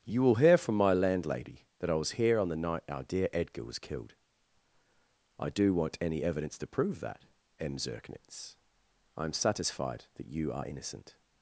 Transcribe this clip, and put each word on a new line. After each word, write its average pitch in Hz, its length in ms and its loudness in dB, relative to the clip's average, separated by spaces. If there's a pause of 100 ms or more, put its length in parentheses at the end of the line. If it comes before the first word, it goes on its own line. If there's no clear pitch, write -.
"You 120 180 0
will 127 140 8
hear 165 220 8
from 113 180 0
my 101 180 6
landlady 90 720 0 (140)
that 87 100 -2
I 82 40 2
was 78 180 0
here 117 280 2
on 92 100 0
the 80 60 -2
night 82 340 -2
our 67 160 -6
dear 92 300 0
Edgar 76 300 -4
was 58 140 -10
killed." 60 360 -8 (1200)
"I 71 120 -4
do 101 240 2
want 80 260 0
any 80 240 -2
evidence 76 360 -4
to 73 60 -6
prove - 340 -2
that, 53 240 -10 (340)
M. 73 200 -6
Zirknitz. - 760 -12 (600)
I 78 100 -4
am 80 80 -4
satisfied 71 720 -2 (100)
that - 120 -12
you 73 240 -4
are 67 140 -6
innocent." - 520 -12 (260)